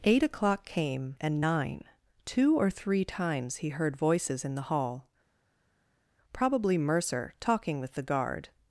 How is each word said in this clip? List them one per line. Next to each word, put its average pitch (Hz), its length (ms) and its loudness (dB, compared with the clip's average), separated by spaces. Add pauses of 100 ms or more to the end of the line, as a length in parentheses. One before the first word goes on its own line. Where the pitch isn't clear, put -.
Eight 247 200 6
o'clock 202 420 0
came, 135 540 -4
and 151 220 0
nine. 156 440 -2 (400)
Two 285 320 2
or 202 160 2
three 196 360 0
times 143 520 -4
he 151 120 -4
heard 147 260 -2
voices 156 480 0
in 135 100 -4
the 135 140 -6
hall, 127 400 -4 (1300)
probably 233 420 2
Mercer 151 640 0
talking 170 400 0
with 131 140 -8
the 143 80 -4
guard. 131 480 -2 (200)